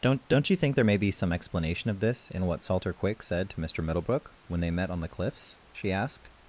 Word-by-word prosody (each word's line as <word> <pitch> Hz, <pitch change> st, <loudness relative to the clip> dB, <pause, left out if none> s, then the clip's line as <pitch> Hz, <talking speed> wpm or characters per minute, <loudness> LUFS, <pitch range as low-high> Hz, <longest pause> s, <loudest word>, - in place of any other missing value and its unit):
"Don't 130 Hz, +1 st, +2 dB
don't 140 Hz, +3 st, +5 dB
you 195 Hz, -, +6 dB
think 150 Hz, -6 st, +1 dB
there 130 Hz, -5 st, +6 dB
may 100 Hz, -1 st, +6 dB
be 100 Hz, -1 st, +2 dB
some 90 Hz, -3 st, +2 dB
explanation 85 Hz, +4 st, -2 dB
of 100 Hz, -3 st, -3 dB
this 115 Hz, +2 st, +1 dB
in 90 Hz, 0 st, -3 dB
what 85 Hz, -2 st, -1 dB
Salter 95 Hz, -1 st, 0 dB
Quick 100 Hz, +5 st, -2 dB
said 90 Hz, +3 st, +1 dB
to 95 Hz, -, -9 dB
Mister 80 Hz, +1 st, -3 dB
Middlebrook 80 Hz, +1 st, -2 dB
when 85 Hz, 0 st, -3 dB
they 85 Hz, 0 st, 0 dB
met 90 Hz, +2 st, -1 dB
on 90 Hz, -2 st, -4 dB
the 80 Hz, -, -6 dB
cliffs?" -, -, -5 dB, 0.2 s
she 95 Hz, -, -3 dB
asked. 95 Hz, +1 st, -2 dB
95 Hz, 250 wpm, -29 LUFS, 85-110 Hz, 0.2 s, you